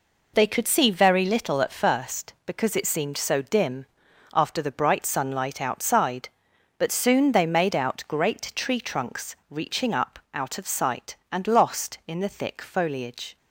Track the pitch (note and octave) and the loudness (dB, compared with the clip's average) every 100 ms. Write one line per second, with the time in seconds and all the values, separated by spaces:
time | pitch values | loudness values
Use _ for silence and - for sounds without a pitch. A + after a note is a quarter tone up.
0 | _ _ _ - G#3+ - A3+ - B3 F3 | _ _ _ 2 4 2 0 2 2 6
1 | F#3+ F#3 F#3 A3+ - C#3 - - G3 B2 | 6 6 2 0 0 0 0 2 2 2
2 | C3+ - - _ - F3 A3 - - E3+ | -4 -10 -12 _ -12 -2 -2 0 -2 -4
3 | C#3+ C#3+ - C#3+ C3+ G#3+ D3+ B2+ C3+ _ | -4 -4 0 -2 2 0 0 -4 -12 _
4 | _ _ _ - D3+ - C#3+ - D3+ G3 | _ _ _ 0 0 -2 -6 0 2 2
5 | - E3 C3+ C3+ C3 - C3 - - A#3 | 0 -2 -2 -2 -4 -4 -6 -4 0 2
6 | D3 B2+ - _ _ _ _ _ - - | 2 -4 -14 _ _ _ _ _ -2 0
7 | B3 B3+ C#4+ G#3+ E3 E3 F#3+ F3 C3 - | 4 4 6 4 4 2 2 0 -2 -4
8 | - D3+ F#3 A#3+ - - - B3+ - D3+ | -6 -2 -2 -2 -10 -8 -4 -4 -2 -6
9 | A#2+ - - - _ D3 - - B3+ C#3 | -6 -10 -14 -16 _ -8 -6 -4 -2 0
10 | - - _ D3 C3 - F#3 - C#3 A#2+ | -2 -6 _ -8 -8 -8 -8 -2 -2 -2
11 | - - _ F3+ F#3+ A#3 F3+ - - - | -10 -18 _ -6 2 4 4 0 -8 -12
12 | - E3 G3 - B2+ - - F#3+ E3+ C3+ | -10 -6 -6 -6 -8 -8 -6 -2 -2 -4
13 | A#2+ - - - _ | -8 -10 -14 -16 _